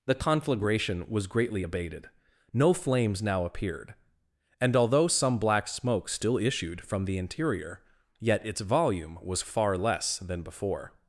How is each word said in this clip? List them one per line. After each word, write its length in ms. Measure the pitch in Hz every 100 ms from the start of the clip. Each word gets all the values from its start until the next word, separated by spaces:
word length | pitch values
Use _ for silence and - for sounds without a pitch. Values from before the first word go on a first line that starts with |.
The 100 | -
conflagration 920 | 131 - 156 147 117 104 110 - 87 -
was 180 | 107 95
greatly 360 | 113 120 104
abated; 480 | 87 90 87 78 - _ _ _ _
no 180 | 113 156
flames 480 | 180 139 127 113 98
now 220 | 107 95
appeared, 500 | 87 - 98 76 - - _ _ _ _ _ _
and 160 | 123 123
although 320 | 117 139 170
some 300 | - 131 117
black 300 | 110 104 -
smoke 400 | - 120 107 -
still 300 | - 104 120
issued 440 | 110 - 85 85
from 240 | - 98 95
the 120 | 95
interior, 640 | 90 - 160 104 78 92 _ _ _ _
yet 280 | 113 104 110
its 140 | -
volume 580 | 98 139 160 92 80 82
was 200 | 87 92
far 340 | - - 104 92
less 420 | 110 90 - -
than 240 | 90 90
before. 520 | 82 - 101 78 - _